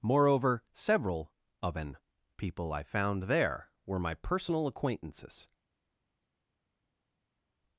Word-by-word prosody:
Moreover, 135 -1 +6
several 85 - +1 0.3
of - - -2
an 75 -3 -6 0.4
people 85 -4 -4
I 75 - -2
found 100 +3 0
there - - +2 0.2
were 95 -1 -2
my 80 -2 -1
personal 175 -4 0
acquaintances. 135 - -4
100 Hz, 90 wpm, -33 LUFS, -, 0.4 s, Moreover